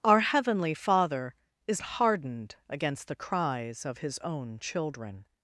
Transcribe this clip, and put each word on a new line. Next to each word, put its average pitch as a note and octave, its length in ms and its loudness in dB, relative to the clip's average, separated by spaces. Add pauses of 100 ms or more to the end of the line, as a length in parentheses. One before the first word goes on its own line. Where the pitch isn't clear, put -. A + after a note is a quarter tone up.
Our A3 180 8
heavenly G#3+ 520 2
Father D3+ 640 2 (320)
is G#3+ 140 -2
hardened C#3 720 0 (120)
against C#3+ 400 -4
the D3 80 -6
cries B2+ 720 -4
of B2+ 140 -6
his C#3+ 180 -6
own B2+ 420 -6
children. A2+ 640 -6 (200)